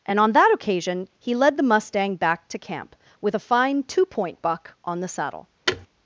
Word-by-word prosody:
And 200 +1 0
on 215 +1 +5
that 365 +9 +8
occasion 185 - -2
he 240 -1 -3
led 280 +3 +4
the 330 - +1
mustang 215 -4 +2
back 165 -1 0
to - - -7
camp - - -11 0.3
with 210 +1 -1
a 220 - 0
fine 260 +5 +2
two 375 +7 +1
point 205 - -6
buck 165 0 -4
on 175 0 -5
the 185 - -5
saddle. - - -7
210 Hz, 200 wpm, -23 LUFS, 180-255 Hz, 0.3 s, that